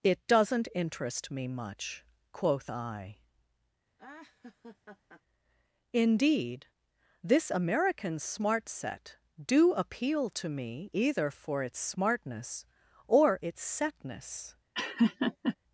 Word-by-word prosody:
"It 185 -2 +3
doesn't 230 +1 +5
interest 160 -8 -4
me 135 -3 -6
much," 120 -6 -8 0.3
quoth 140 -2 0
I. 105 -4 -8 2.7
"Indeed, 230 - +3 0.6
this 285 - +4
American 185 - 0
smart 220 +7 -1
set - - -8 0.3
do 320 - +7
appeal 275 -3 -1
to 175 -1 -5
me 140 - -8
either 210 - +1
for 140 -1 -4
its 125 - -7
smartness 185 - -2 0.4
or 295 -11 +7
its 170 0 -7
setness." 300 0 -5
180 Hz, 90 wpm, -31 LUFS, -, 2.7 s, do